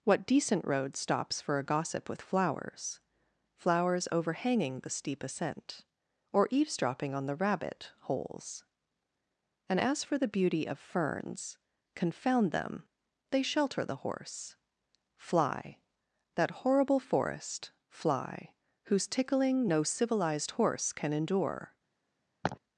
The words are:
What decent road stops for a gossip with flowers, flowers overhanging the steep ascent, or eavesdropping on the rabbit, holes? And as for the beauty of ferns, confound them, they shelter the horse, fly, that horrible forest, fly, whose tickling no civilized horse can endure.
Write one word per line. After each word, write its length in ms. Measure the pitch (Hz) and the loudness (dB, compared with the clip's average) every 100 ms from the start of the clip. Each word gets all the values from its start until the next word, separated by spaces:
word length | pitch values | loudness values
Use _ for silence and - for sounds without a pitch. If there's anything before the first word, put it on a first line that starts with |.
What 220 | - 185 | 4 2
decent 400 | - 262 - 190 | 4 2 4 0
road 300 | - 135 135 | 2 0 0
stops 460 | - - 131 - - | -6 -2 -2 -2 -6
for 180 | - 143 | -2 -2
a 40 | |
gossip 460 | 139 151 165 - - | 2 -2 0 -6 -6
with 140 | - | -10
flowers, 760 | - 190 180 - - - - - _ _ _ _ _ | -2 0 2 0 -8 -8 -10 -10 _ _ _ _ _
flowers 520 | _ 180 170 180 180 - | _ 2 4 4 0 0
overhanging 680 | 170 165 160 247 247 143 131 | 0 0 -2 0 2 0 -4
the 100 | 160 | -8
steep 340 | - - 135 | -6 -6 -6
ascent, 600 | 131 - 160 - - - _ _ _ _ _ | -8 -4 -4 -4 -12 -18 _ _ _ _ _
or 140 | 196 202 | 2 4
eavesdropping 640 | 269 302 - 127 131 143 | 2 0 0 -2 0 -4
on 140 | 139 135 | -2 -2
the 80 | |
rabbit, 560 | 143 196 175 - - - _ | 0 0 0 -4 -10 -16 _
holes? 640 | - 127 - - - - _ _ _ _ _ _ _ _ _ _ _ | -4 -4 -4 -10 -12 -14 _ _ _ _ _ _ _ _ _ _ _
And 100 | 185 | 0
as 240 | 233 302 | 2 -2
for 140 | - 277 | -2 -2
the 100 | 254 | 0
beauty 400 | 196 180 165 - | 2 2 2 -2
of 120 | 143 | -6
ferns, 800 | - 185 156 - - - - - _ _ _ | -4 -2 -2 -2 -8 -10 -12 -16 _ _ _
confound 580 | - 170 - 254 254 196 | -2 -2 0 0 4 2
them, 340 | - 58 - - _ _ _ _ | 0 -4 -8 -12 _ _ _ _
they 140 | 269 | 0
shelter 420 | 262 311 277 - | 2 0 0 0
the 120 | - 139 | -4 -4
horse, 580 | 113 - - - - - _ _ _ _ _ _ | -4 -6 -10 -14 -14 -18 _ _ _ _ _ _
fly, 600 | - 170 139 - 143 - _ _ _ _ _ | 0 2 2 -2 -8 -18 _ _ _ _ _
that 180 | - 165 | -2 -2
horrible 480 | 170 254 269 269 269 | 0 2 2 4 2
forest, 720 | - 143 95 104 - - - _ _ | 2 0 0 -4 -10 -12 -12 _ _
fly, 680 | - 160 131 135 - - _ _ _ | -2 0 0 -2 -10 -14 _ _ _
whose 200 | - 196 | 0 0
tickling 640 | - - 262 269 262 262 226 | 2 -2 0 2 4 2 4
no 140 | 156 | 2
civilized 680 | 151 - 233 220 165 151 - | 2 0 0 2 2 0 -2
horse 400 | - 196 - - | 2 2 2 -4
can 180 | - 151 | -4 -2
endure. 600 | 147 160 190 151 64 - _ _ _ _ _ _ _ - - _ | 0 2 2 0 -2 -10 _ _ _ _ _ _ _ -4 -4 _